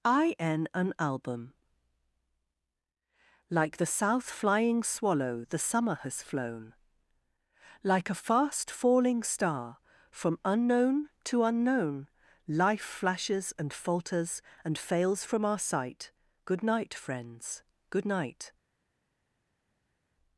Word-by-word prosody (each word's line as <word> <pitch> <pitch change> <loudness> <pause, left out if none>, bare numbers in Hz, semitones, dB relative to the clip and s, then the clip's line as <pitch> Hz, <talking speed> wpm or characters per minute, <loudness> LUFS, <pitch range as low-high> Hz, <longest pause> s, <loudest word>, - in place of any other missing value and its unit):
IN 235 - +3
AN 185 +1 0
ALBUM 130 -4 -4 2.0
Like 155 -3 +2
the 175 - +1
south 225 +8 +2
flying 230 +3 +3
swallow 135 - 0
the 165 - -4
summer 230 +4 +2
has 135 -1 -6
flown, 115 -5 -7 1.1
Like 190 0 +3
a - - 0
fast 250 - +1
falling 250 -2 +4
star, 140 - -1 0.3
from 165 -2 -2
unknown 245 +7 +3 0.2
to 240 -2 +3
unknown 230 - +1 0.4
Life 185 +7 +2
flashes 190 +1 -1
and 150 -4 -5
falters 175 -1 -2 0.2
and 155 -3 -2
fails 185 +2 +1
from 225 -2 0
our 210 0 +2
sight, 130 -7 -3 0.3
Good 185 -1 -1
night, 225 -1 0
friends, 120 -3 -8 0.3
good 200 +2 -1
night. 185 - -3
185 Hz, 105 wpm, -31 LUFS, 150-230 Hz, 2.0 s, falling